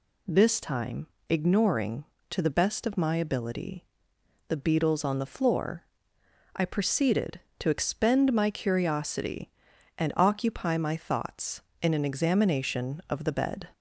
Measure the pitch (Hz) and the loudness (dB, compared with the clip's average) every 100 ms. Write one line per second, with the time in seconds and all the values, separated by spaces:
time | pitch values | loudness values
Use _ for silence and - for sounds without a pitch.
0 | _ _ - 165 226 - - 131 110 123 | _ _ 0 4 4 2 -4 -4 -4 -6
1 | 156 _ _ 160 160 196 220 123 101 117 | -10 _ _ 0 2 4 4 2 0 -4
2 | - _ _ - 156 170 196 - 220 196 | -10 _ _ 0 2 2 0 0 -4 -2
3 | 160 165 156 135 117 117 - 180 _ _ | 0 0 0 -2 -4 -6 -8 -10 _ _
4 | _ _ _ _ _ 156 160 156 160 156 | _ _ _ _ _ -2 2 2 2 2
5 | 139 135 135 - 262 170 - 170 _ _ | 0 -2 -4 0 0 0 -2 -8 _ _
6 | _ _ _ _ _ - 180 - - - | _ _ _ _ _ -6 -4 -2 -2 0
7 | 277 160 - - _ _ 160 151 - - | 2 2 -2 -8 _ _ -2 0 -2 0
8 | 220 262 269 226 208 - 202 185 175 151 | 2 4 4 2 0 -2 0 0 0 -2
9 | 160 - - - - _ _ _ _ - | -4 -6 -6 -8 -12 _ _ _ _ -4
10 | 160 - 190 208 226 - 175 160 156 160 | -2 4 2 2 -2 -2 -2 0 -2 -4
11 | - 127 - - - - _ _ 165 156 | -2 -2 -2 -8 -8 -8 _ _ 0 2
12 | 143 135 165 190 208 139 135 127 127 151 | 0 0 2 4 4 2 0 -4 -4 -6
13 | - 139 151 139 127 - - _ | -6 -4 -2 -2 -2 -4 -12 _